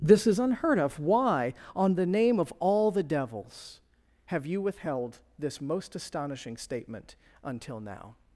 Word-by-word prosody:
"This 210 +7 +8
is 215 -2 +4
unheard 255 +5 +3
of. 140 +1 -1
Why 185 - +3 0.2
on 190 0 +3
the 185 0 +1
name 225 +5 +4
of 170 - 0
all 205 +5 +4
the 200 -2 0
devils 130 - -6 0.4
have 165 -6 -4
you 185 +5 -3
withheld 150 - -4 0.2
this 150 -1 -6
most 165 +8 -5
astonishing 140 -9 -7
statement 115 -4 -10 0.3
until 120 -3 -9
now?" 100 -3 -14
165 Hz, 150 wpm, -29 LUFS, 130-200 Hz, 0.4 s, This